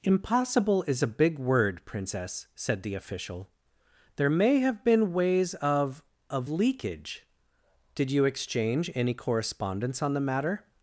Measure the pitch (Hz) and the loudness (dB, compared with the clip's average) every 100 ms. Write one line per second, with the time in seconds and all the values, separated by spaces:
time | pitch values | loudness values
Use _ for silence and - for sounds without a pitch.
0 | 196 190 - 240 254 - 208 190 156 131 | 4 2 2 0 2 0 2 0 0 -2
1 | 139 107 160 147 127 131 104 87 - 107 | -2 2 0 2 2 4 2 -2 -8 -8
2 | 95 98 90 - - - - 104 101 98 | -6 -6 -8 -10 -14 -10 -4 -4 -4 -8
3 | - 92 - 87 95 _ _ _ _ _ | -8 -10 -8 -10 -12 _ _ _ _ _
4 | _ - 143 160 214 277 262 214 233 226 | _ -2 2 4 4 4 2 0 2 4
5 | 208 175 180 185 180 - 143 143 139 135 | 4 2 2 2 0 -2 0 2 0 -4
6 | _ _ _ 139 127 160 240 262 101 80 | _ _ _ -6 -4 0 0 0 -6 -6
7 | 80 - _ _ _ _ _ _ _ - | -12 -14 _ _ _ _ _ _ _ -4
8 | 135 139 139 135 - 123 110 131 170 127 | 0 2 2 0 -4 -2 0 0 -2 0
9 | 123 123 - 113 - - 98 95 123 131 | -2 -2 0 -2 -2 -4 -4 -2 -4 -2
10 | 147 139 139 131 151 208 _ _ | -2 0 0 0 -2 -4 _ _